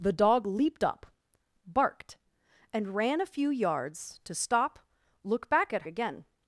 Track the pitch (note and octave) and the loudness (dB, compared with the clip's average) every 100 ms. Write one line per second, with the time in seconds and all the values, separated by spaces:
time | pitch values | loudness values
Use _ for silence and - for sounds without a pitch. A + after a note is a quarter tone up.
0 | F#3 E3 G#3 B3 G3+ G3 D4+ - E3+ - | -2 4 4 4 0 0 0 2 -2 -2
1 | - _ _ _ _ _ F3+ E3+ C4+ - | -20 _ _ _ _ _ -2 2 2 0
2 | - - _ _ _ _ _ A3+ G3 G3 | -20 -20 _ _ _ _ _ -4 -2 0
3 | A3+ D#4 F#4+ - C#4+ C4+ F#3+ D3 C3 D#3 | 0 0 -2 -2 -2 0 0 0 -4 -8
4 | - - - F#3+ - A#3+ C4+ - _ _ | -16 -16 -10 -6 0 0 0 -6 _ _
5 | _ _ G3 A#3 - D#4 G4+ G3+ D#3+ E3+ | _ _ -4 -4 2 2 2 -4 -6 -6
6 | A3+ C#3+ - _ | -6 -6 -18 _